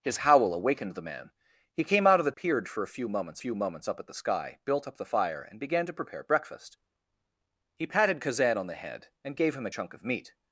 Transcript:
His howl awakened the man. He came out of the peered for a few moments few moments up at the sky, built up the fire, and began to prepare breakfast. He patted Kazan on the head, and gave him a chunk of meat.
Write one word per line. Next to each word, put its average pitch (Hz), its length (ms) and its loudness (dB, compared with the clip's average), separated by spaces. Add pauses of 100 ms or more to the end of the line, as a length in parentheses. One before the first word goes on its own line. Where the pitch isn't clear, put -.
His 127 160 -4
howl 131 360 6
awakened 98 420 -2
the 87 60 -8
man. 69 300 -12 (420)
He 160 100 -2
came 196 240 4
out 190 120 8
of 160 60 0
the 143 100 4
peered 139 340 0
for 107 140 -6
a 92 100 -8
few 123 140 -6
moments 95 340 -4
few 123 140 -4
moments 95 340 -4
up 101 120 -4
at - 80 -12
the - 60 -16
sky, 80 520 -4
built 139 220 -2
up 131 100 -14
the 98 80 -8
fire, 85 380 0
and 107 160 -18
began 160 260 -2
to 170 80 -8
prepare - 300 -8
breakfast. - 540 -2 (960)
He 165 120 -6
patted 190 340 2
Kazan 120 360 2
on 95 100 -2
the 82 80 -8
head, 65 340 -12 (140)
and 139 140 -10
gave 156 180 0
him 127 120 -6
a 95 40 -4
chunk - 240 -8
of - 120 -20
meat. 120 300 -6 (160)